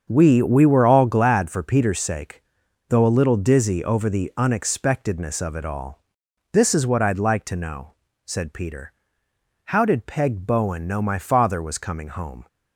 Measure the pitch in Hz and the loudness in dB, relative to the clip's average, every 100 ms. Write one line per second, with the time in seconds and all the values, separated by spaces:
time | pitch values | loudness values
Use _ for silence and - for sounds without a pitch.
0 | - 120 165 120 95 127 151 139 120 135 | -2 4 6 6 4 4 6 6 6 4
1 | 127 110 117 110 85 98 - 131 117 87 | 4 2 2 2 0 -6 -2 0 0 -2
2 | - 78 73 - _ _ _ _ _ 120 | -6 -8 -10 -18 _ _ _ _ _ 2
3 | 113 120 135 113 98 135 107 87 - 113 | 4 4 2 2 4 4 2 -2 -2 -2
4 | 107 98 90 - 127 110 - - 135 131 | -2 -2 -4 -2 -2 -2 -4 -2 -2 -2
5 | - 85 80 - 85 78 76 71 67 - | -4 -6 -8 -6 -8 -6 -8 -8 -10 -16
6 | _ _ _ _ _ 202 233 170 127 120 | _ _ _ _ _ 0 2 0 0 0
7 | 107 95 107 110 - 90 82 73 73 _ | 0 0 0 -2 -4 -8 -6 -10 -14 _
8 | _ _ - - 82 - 85 69 69 _ | _ _ -10 -8 -8 -8 -10 -10 -18 _
9 | _ _ _ _ _ _ - 196 220 139 | _ _ _ _ _ _ -4 0 0 0
10 | - - 143 101 95 113 107 85 82 104 | -4 -4 -2 -4 -2 -2 0 -4 -4 -4
11 | 104 98 - 127 117 90 80 - - 80 | -2 -4 0 2 2 -2 -8 -10 -8 -10
12 | 78 90 80 62 62 _ _ | -10 -10 -12 -14 -20 _ _